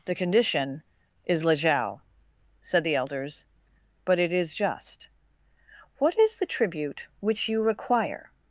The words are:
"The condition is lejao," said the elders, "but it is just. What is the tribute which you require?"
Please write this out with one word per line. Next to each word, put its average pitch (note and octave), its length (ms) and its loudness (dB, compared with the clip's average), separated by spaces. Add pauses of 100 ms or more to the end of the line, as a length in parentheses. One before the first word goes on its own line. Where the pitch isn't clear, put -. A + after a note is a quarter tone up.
"The F3+ 140 -4
condition E3+ 640 0 (440)
is D#3+ 180 0
lejao," C#3+ 580 2 (580)
said E3+ 240 0
the D#3 120 0
elders, C#3 500 -4 (580)
"but F3+ 160 2
it E3+ 140 0
is F3+ 220 0
just. - 520 -4 (920)
What D#4 180 2
is A4 200 4
the - 120 -2
tribute D#3+ 580 -4 (120)
which G#3+ 280 -2
you A3 140 0
require?" G#3+ 720 -2 (180)